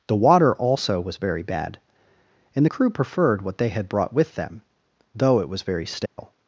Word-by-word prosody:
The 110 Hz, -, +1 dB
water 160 Hz, -, +7 dB
also 125 Hz, -6 st, 0 dB
was 90 Hz, 0 st, -7 dB
very -, -, -4 dB
bad, -, -, -6 dB, 0.8 s
and 140 Hz, +2 st, +4 dB
the 155 Hz, -, +5 dB
crew 255 Hz, +9 st, +1 dB
preferred 165 Hz, -, 0 dB
what 95 Hz, -1 st, -8 dB
they 120 Hz, -1 st, 0 dB
had 105 Hz, -4 st, -6 dB
brought 100 Hz, +3 st, -2 dB
with 160 Hz, +3 st, +1 dB
them, 110 Hz, -, -8 dB, 0.5 s
though 130 Hz, -2 st, +4 dB
it -, -, -4 dB
was 95 Hz, 0 st, -6 dB
very 90 Hz, -4 st, -4 dB
stale. -, -, -9 dB
115 Hz, 195 wpm, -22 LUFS, 95-150 Hz, 0.8 s, water